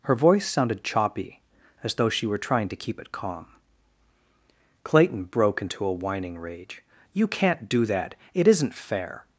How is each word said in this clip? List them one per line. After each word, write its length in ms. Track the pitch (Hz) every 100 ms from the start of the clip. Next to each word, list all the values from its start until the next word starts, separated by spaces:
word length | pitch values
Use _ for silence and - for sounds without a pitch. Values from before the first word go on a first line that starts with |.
Her 120 | -
voice 320 | 123 160 202 -
sounded 360 | - 120 107
choppy, 580 | - 110 107 110 92 - _ _ _ _
as 120 | 110
though 140 | - 113
she 160 | -
were 120 | 110 104
trying 320 | - 123 101
to 60 |
keep 240 | - - -
it 120 | -
calm. 360 | - 98 85 87 _ _ _ _ _ _ _ _ _ _ _ _ _
Clayton 420 | - 156 175 107
broke 360 | 90 117 104 98
into 240 | 95 -
a 60 | 98
whining 460 | 90 95 98 90 85
rage. 460 | 85 85 92 - _ _ _
"You 140 | 190 220
can't 420 | - 190 160 107
do 160 | 120 110
that! 280 | 98 85 - -
It 140 | 185 175
isn't 260 | 190 139
fair! 520 | - - 101 87 - _